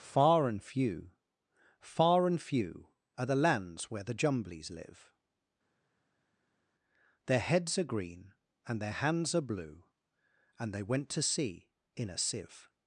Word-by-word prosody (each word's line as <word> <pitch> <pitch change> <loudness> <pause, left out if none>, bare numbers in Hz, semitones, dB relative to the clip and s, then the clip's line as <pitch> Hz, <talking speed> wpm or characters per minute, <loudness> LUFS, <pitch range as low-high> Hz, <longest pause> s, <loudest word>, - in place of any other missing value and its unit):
Far 150 0 +6
and 105 -3 -5
few, 105 - -3 0.7
far 175 +2 +4
and 175 -3 +1
few, 115 - -4 0.3
Are 125 - -2
the 135 - +1
lands 110 - +1
where 105 -3 -8
the 120 0 -6
Jumblies 105 - -1
live; - - -17 2.1
Their 130 -2 +3
heads 175 - +2
are 185 -6 0
green, 95 -3 -7 0.3
and 115 -3 -5
their 105 0 -5
hands 165 +3 +1
are 170 -4 +2
blue, 85 -8 -9 0.7
And 115 -3 -6
they 100 +1 -5
went 130 +6 -2
to 160 - -2
sea 130 - 0 0.3
in - - -5
a - - -13
Sieve. - - -3
125 Hz, 140 wpm, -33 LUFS, 100-155 Hz, 2.1 s, Far